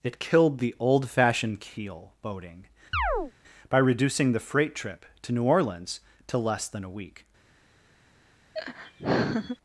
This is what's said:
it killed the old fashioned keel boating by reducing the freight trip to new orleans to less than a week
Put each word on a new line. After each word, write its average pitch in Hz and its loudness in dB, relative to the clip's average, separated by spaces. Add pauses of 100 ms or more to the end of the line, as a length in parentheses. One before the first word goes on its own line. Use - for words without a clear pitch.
it - -6
killed 160 4
the 120 0
old 131 4
fashioned 117 2
keel 101 -12 (120)
boating 92 -12 (1040)
by 127 2
reducing 131 4
the 113 0
freight 147 -2
trip - -12 (160)
to - -6
new 120 0
orleans 120 0 (300)
to 127 0
less 110 -2
than 104 -10
a 92 -10
week 92 -14 (2500)